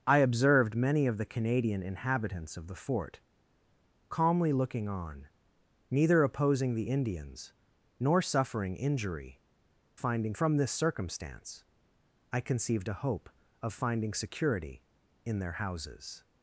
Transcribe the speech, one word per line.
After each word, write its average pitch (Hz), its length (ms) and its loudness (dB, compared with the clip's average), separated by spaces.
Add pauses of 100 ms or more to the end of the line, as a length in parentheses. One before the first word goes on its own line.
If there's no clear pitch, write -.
I 139 120 8
observed 127 560 6
many 139 320 4
of 110 100 0
the 104 80 -2
Canadian 113 580 0
inhabitants 95 720 -4
of 82 100 -10
the 92 80 -10
fort - 460 -4 (880)
calmly 165 420 2
looking 127 380 0
on, 80 400 -8 (600)
neither 160 340 4
opposing 135 520 2
the 110 140 -2
Indians 90 680 -4 (460)
nor 160 220 2
suffering 104 540 0
injury; 95 680 -4 (540)
finding 113 400 -2
from 156 260 0
this 139 140 2
circumstance, - 920 -6 (680)
I 123 80 0
conceived 117 480 -2
a 107 60 -2
hope 110 360 -4 (320)
of 110 120 -4
finding 113 400 -2
security 95 680 -4 (420)
in 110 140 -2
their 90 140 -4
houses. 87 720 -8 (200)